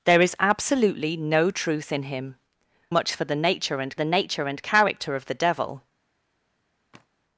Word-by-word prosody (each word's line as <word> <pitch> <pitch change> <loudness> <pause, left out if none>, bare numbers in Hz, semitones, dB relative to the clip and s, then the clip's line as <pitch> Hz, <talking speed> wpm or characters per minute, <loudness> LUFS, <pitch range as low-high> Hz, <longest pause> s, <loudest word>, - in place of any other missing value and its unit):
There 175 0 +7
is 180 0 +4
absolutely 200 - +2
"no 160 +2 +2
truth 155 -5 -3
in 145 -2 -2
him." 135 -1 -8 0.5
Much - - +1
for - - -4
the 145 - -3
nature 155 -3 0
and 135 0 -6
the 155 - -3
nature 160 -3 0
and 140 0 -6
character 210 -8 +3
of 135 -1 -7
the 130 - -7
Devil. 155 -5 -1
155 Hz, 155 wpm, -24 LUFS, 140-180 Hz, 0.5 s, There